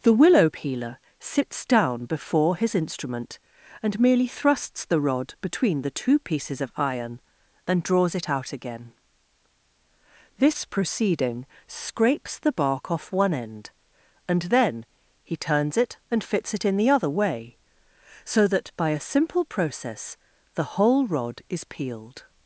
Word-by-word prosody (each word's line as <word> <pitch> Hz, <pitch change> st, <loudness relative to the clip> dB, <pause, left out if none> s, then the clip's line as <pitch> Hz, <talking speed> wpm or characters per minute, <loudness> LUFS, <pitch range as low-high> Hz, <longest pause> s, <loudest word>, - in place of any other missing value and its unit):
The 230 Hz, -, +7 dB
willow 300 Hz, -, +8 dB
peeler 130 Hz, -5 st, -5 dB, 0.2 s
sits 285 Hz, -1 st, -3 dB
down 125 Hz, -, +3 dB
before 160 Hz, +4 st, +1 dB
his 225 Hz, +2 st, -1 dB
instrument 125 Hz, -7 st, -5 dB, 0.4 s
and 210 Hz, 0 st, -1 dB
merely 250 Hz, 0 st, +5 dB
thrusts 285 Hz, +2 st, 0 dB
the 165 Hz, -3 st, +1 dB
rod 130 Hz, -3 st, -2 dB
between 185 Hz, -, -1 dB
the 140 Hz, -, -3 dB
two 275 Hz, -, +2 dB
pieces 150 Hz, -, -5 dB
of 135 Hz, -, -3 dB
iron 125 Hz, -4 st, -3 dB, 0.5 s
and 180 Hz, -1 st, +1 dB
draws 180 Hz, 0 st, +2 dB
it 175 Hz, -4 st, -4 dB
out 135 Hz, -1 st, -2 dB
again. 120 Hz, -3 st, -10 dB, 1.5 s
This 295 Hz, +3 st, +3 dB
proceeding 155 Hz, -, -1 dB, 0.2 s
scrapes 235 Hz, +5 st, -1 dB
the 300 Hz, -, +1 dB
bark 140 Hz, +1 st, -1 dB
off 165 Hz, -, -4 dB
one 195 Hz, -2 st, +2 dB
end, 110 Hz, -5 st, -9 dB, 0.6 s
and 175 Hz, -1 st, +2 dB
then 175 Hz, -, +2 dB, 0.4 s
he 165 Hz, -, -6 dB
turns 150 Hz, +3 st, 0 dB
it 240 Hz, -, +1 dB
and 225 Hz, -3 st, +1 dB
fits 205 Hz, +1 st, -3 dB
it 210 Hz, -, -3 dB
in 200 Hz, -2 st, +2 dB
the 225 Hz, +7 st, +4 dB
other 275 Hz, -, +4 dB
way; 140 Hz, -, -2 dB, 0.7 s
so 210 Hz, -2 st, +4 dB
that 190 Hz, -1 st, -1 dB
by 160 Hz, -3 st, 0 dB
a 150 Hz, -1 st, -2 dB
simple 330 Hz, +5 st, +1 dB
process 140 Hz, -, -5 dB, 0.3 s
the -, -, -4 dB
whole 250 Hz, +7 st, +5 dB
rod 120 Hz, -, -4 dB
is 175 Hz, -3 st, -5 dB
peeled. 120 Hz, -3 st, -10 dB
165 Hz, 145 wpm, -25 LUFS, -, 1.5 s, willow